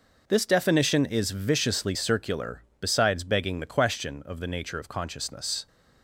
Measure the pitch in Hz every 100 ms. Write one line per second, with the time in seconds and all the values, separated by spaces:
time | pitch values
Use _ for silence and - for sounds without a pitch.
0 | _ _ _ 214 - 180 190 156 139 151
1 | 131 113 95 98 98 147 120 101 101 92
2 | - 113 - 82 58 60 _ _ 92 -
3 | 110 92 87 104 95 90 78 - 120 -
4 | 80 71 - 82 87 87 - 82 - 95
5 | 85 - - - - - - _ _ _